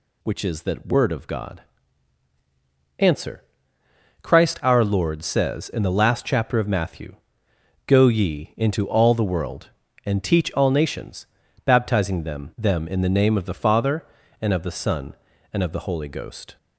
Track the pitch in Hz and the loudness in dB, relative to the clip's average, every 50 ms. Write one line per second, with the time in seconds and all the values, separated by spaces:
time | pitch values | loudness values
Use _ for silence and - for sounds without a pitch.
0 | _ _ _ _ _ 110 101 - - 92 82 78 - - 82 - - - - 139 | _ _ _ _ _ -6 -4 -2 -2 -4 -4 -4 -4 -6 -6 -6 -4 0 2 2
1 | 127 92 82 69 67 - 78 65 57 62 - - - _ _ _ _ _ _ _ | 2 2 -2 -6 -6 -8 -8 -8 -8 -10 -14 -18 -20 _ _ _ _ _ _ _
2 | _ _ _ _ _ _ _ _ _ _ _ _ _ _ _ _ _ _ _ - | _ _ _ _ _ _ _ _ _ _ _ _ _ _ _ _ _ _ _ 2
3 | 196 185 147 - - - 53 - _ _ _ _ _ _ _ _ _ _ _ _ | 2 2 2 2 -4 -12 -12 -12 _ _ _ _ _ _ _ _ _ _ _ _
4 | _ _ _ _ - - 175 165 170 160 - - - 127 123 123 113 101 104 95 | _ _ _ _ 0 4 4 4 4 4 -2 -2 0 2 4 4 4 2 2 0
5 | 85 80 78 78 76 - - 113 90 67 55 69 - - - 113 104 95 90 101 | 0 -2 -4 -6 -8 -2 0 0 0 0 -2 -8 -10 -8 -4 -2 0 0 2 2
6 | 107 117 120 - - - 139 120 113 - - 113 101 104 101 87 80 - - - | 2 2 2 -2 -4 -2 -2 -2 -2 0 -2 -2 0 0 -2 -2 -2 -4 -8 -14
7 | - - - _ _ _ _ _ _ _ _ _ _ _ _ _ _ - 139 131 | -16 -16 -16 _ _ _ _ _ _ _ _ _ _ _ _ _ _ 4 6 6
8 | 135 127 113 110 101 85 76 73 76 - _ - 110 110 - - 98 - - 113 | 6 6 6 4 0 0 0 -6 -10 -12 _ -2 -2 0 0 0 -2 0 2 4
9 | 117 117 120 113 110 95 90 82 73 60 65 71 - _ _ _ _ _ _ _ | 4 4 4 2 0 0 0 -2 -2 -4 -8 -12 -16 _ _ _ _ _ _ _
10 | _ 101 98 98 - - 170 170 - - - 139 139 135 131 143 160 - - - | _ -2 -2 -2 0 2 2 2 2 0 -2 0 0 2 2 0 0 -2 -4 -10
11 | 53 - - - - _ _ _ _ _ _ _ _ - 127 123 117 - 123 110 | -12 -14 -18 -20 -20 _ _ _ _ _ _ _ _ 2 2 2 4 2 0 0
12 | 95 90 95 87 78 78 73 71 69 - - - 107 104 92 82 78 80 92 92 | 0 0 -2 -4 -4 -4 -6 -8 -10 -12 -10 -4 -2 0 0 0 -2 -2 -2 0
13 | 92 92 95 101 101 107 110 101 87 92 85 - - 110 107 113 120 139 147 165 | 0 2 2 2 2 2 2 0 -2 -4 -8 -2 0 2 2 2 0 0 -4 -4
14 | - _ _ _ _ _ _ _ 113 107 98 87 87 90 - - - 107 87 73 | -8 _ _ _ _ _ _ _ -2 0 0 0 -2 -6 -8 -4 -4 -2 -2 -2
15 | 67 71 - _ _ _ _ _ _ _ - 101 95 82 82 82 - 101 87 80 | -6 -10 -14 _ _ _ _ _ _ _ -4 -2 -2 -2 -4 -6 -6 -4 -6 -4
16 | 76 73 69 69 55 55 - - - - - _ _ _ _ | -6 -8 -8 -10 -10 -10 -12 -16 -18 -20 -20 _ _ _ _